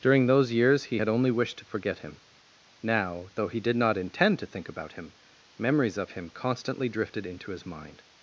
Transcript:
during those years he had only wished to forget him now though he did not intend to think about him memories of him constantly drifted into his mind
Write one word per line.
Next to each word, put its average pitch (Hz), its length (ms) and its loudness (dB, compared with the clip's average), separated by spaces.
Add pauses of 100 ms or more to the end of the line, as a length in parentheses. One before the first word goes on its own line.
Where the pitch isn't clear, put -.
during 135 240 6
those 127 260 4
years 127 340 4
he 117 140 -2
had 107 120 2
only 123 220 2
wished 120 280 -2
to - 60 -20
forget 101 340 -4
him 78 220 -14 (600)
now 95 540 -2
though 104 140 0
he 117 100 -4
did 117 160 0
not 113 220 2
intend 92 420 0
to - 80 -8
think 87 220 -10
about 80 240 -12
him 82 200 -14 (440)
memories 120 400 2
of 95 140 -4
him 87 180 -10
constantly 127 600 -4
drifted 104 380 -4
into 90 240 -10
his 87 160 -10
mind 76 360 -14 (200)